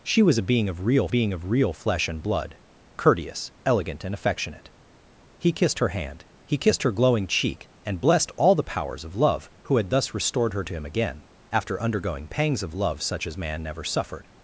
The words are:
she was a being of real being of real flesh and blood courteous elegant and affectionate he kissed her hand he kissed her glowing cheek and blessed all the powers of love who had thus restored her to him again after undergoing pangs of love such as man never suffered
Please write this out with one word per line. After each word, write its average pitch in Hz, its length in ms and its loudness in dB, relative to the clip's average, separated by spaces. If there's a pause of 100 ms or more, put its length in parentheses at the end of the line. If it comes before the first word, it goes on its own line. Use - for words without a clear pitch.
she - 200 4
was 156 140 6
a 110 60 0
being 110 240 2
of 92 180 -4
real 117 220 4
being 113 240 2
of 87 180 -6
real 117 220 2
flesh - 380 -2
and 80 140 -6
blood 82 340 -2 (400)
courteous - 540 2 (140)
elegant 92 380 0
and 95 120 -4
affectionate - 560 -4 (680)
he 175 160 2
kissed - 260 0
her 107 100 2
hand 80 360 -6 (200)
he 147 120 -2
kissed - 260 2
her 127 80 2
glowing 110 360 4
cheek - 420 -4 (160)
and 95 160 -4
blessed 156 360 2
all 175 180 6
the 156 80 0
powers 76 420 -6
of 85 100 -12
love 110 360 0 (120)
who 135 140 2
had 101 120 0
thus 131 240 0
restored 113 400 -2
her 98 100 -4
to 92 100 -8
him 78 120 -8
again 78 400 -4 (260)
after 104 300 -2
undergoing 90 460 -2
pangs 151 360 -2
of 80 100 -8
love 82 280 -2
such - 260 -4
as 82 100 -8
man 80 240 -6
never 78 220 -8
suffered - 440 -6 (160)